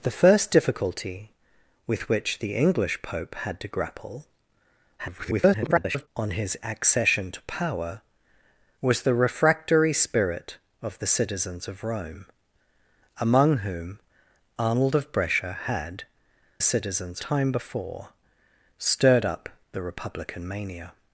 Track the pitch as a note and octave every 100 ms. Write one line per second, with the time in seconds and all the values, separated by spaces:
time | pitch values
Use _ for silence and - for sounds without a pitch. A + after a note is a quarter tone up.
0 | B2+ - F3+ G#3 - E3 - - F#2+ -
1 | F#2+ F#2 G#2 _ _ _ _ _ - A2
2 | - A2 - - G2+ G2+ E3 E3+ F#2 -
3 | - E2+ D#2+ - G#2 F2+ G2+ G2 E2 -
4 | - B2 - _ _ _ _ _ _ _
5 | - - - G#2+ G3 C#3+ G#2+ E3 - -
6 | - - G#2+ F2 G2 - A2+ G#2+ - B2
7 | A2+ - F#2 - - - F3 F#2+ E2+ G2+
8 | _ _ _ _ _ _ _ _ C3 A#2+
9 | C3+ A#2+ B2 - D#3 D#3 - D#3+ D#3+ D3
10 | - A#2 F#2+ E2+ - - _ _ A2 -
11 | G2+ - G#2+ G2 F#2 F2 - F#2+ A2 A2+
12 | D#2+ E2+ G2+ _ _ _ _ _ _ _
13 | _ - A2+ B2+ D3 C3+ G2 E2+ E2+ G2+
14 | _ _ _ _ _ - A2+ A#2+ C3+ D3
15 | C#3 - F2 - F2+ F#2+ - G#2 D#2 F#2+
16 | - _ _ _ _ _ - A2+ G2 F#2
17 | F2+ F2 - C#3+ C3+ B2+ - A2+ F2+ E2+
18 | - _ _ _ _ _ _ _ - -
19 | C3 B2 G#2 D#2+ - - _ G2 F2+ -
20 | G2 - E2 - F2 G2+ G2 F2 E2+ _
21 | _